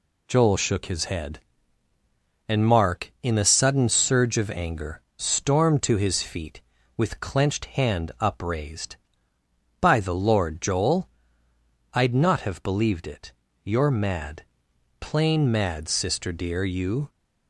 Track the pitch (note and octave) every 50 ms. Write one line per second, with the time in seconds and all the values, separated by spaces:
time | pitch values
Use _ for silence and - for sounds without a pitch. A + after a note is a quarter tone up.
0 | _ _ _ _ _ _ - B2+ A#2+ G#2+ G2 F2 - - G2 F2+ - - F#2+ E2
1 | - - G2 E2+ D#2 C#2+ - - _ _ _ _ _ _ _ _ _ _ _ _
2 | _ _ _ _ _ _ _ _ _ - A2 G#2+ G#2+ A2+ A#2 A2+ G2+ F2+ F2 _
3 | - - _ _ - B2 A2 G#2+ G2 - - - B2+ C3+ C#3 C3+ B2+ A2 - -
4 | - - C3+ B2+ B2 A#2 - A#2 G#2+ G#2 - F2 E2+ E2 E2 D2+ D2+ D2+ D2 -
5 | _ _ _ - - - - - - - C#3 D3+ E3 E3 D#3 C3+ - - A#2 F#2+
6 | G2+ G2 E2 - - - - F2+ D#2+ D2+ _ - _ _ _ _ _ _ _ -
7 | A2+ - - - - - - C#3 C#3+ D3 - - - - - - C3+ A#2+ G2+ E2+
8 | E2 D#2+ - _ A2 G2+ - _ F2+ F2 E2+ D#2 D2+ D2 D#2 D#2 - - - _
9 | _ _ _ _ _ _ _ _ _ _ _ _ _ _ _ _ - F3+ D3+ A2+
10 | G2 F#2 F2 F#2 G2 A2 A2 G2+ F2 D#2+ D#2 D#2 - G#2 F#2 F#2 G2+ B2 E3 F#3+
11 | F3+ _ _ _ _ _ _ _ _ _ _ _ _ _ _ _ _ _ - B2
12 | B2+ B2+ A#2+ C3 D#3 F#3 E3+ - - G#2 F2+ - _ G#2 F#2+ G2+ A2+ A2+ F#2+ E2
13 | - D2 D2 - - - _ _ _ _ _ _ _ G2+ G#2 B2 C#3+ D3 C3+ G#2+
14 | G#2 G2 F#2 E2 D2+ D2 D2+ - - _ _ _ _ _ _ _ _ _ _ _
15 | - - - D3+ D#3+ D#3+ D#3+ D#3 D3 B2 A2+ A2 G2+ F2+ D#2+ D#2 D#2 - - -
16 | - F2+ - - - - E2+ E2+ F#2 F2 E2+ F2+ G2 F#2+ F2+ F#2 F2+ F#2 A2 C3+
17 | D3+ - _ _ _ _ _ _ _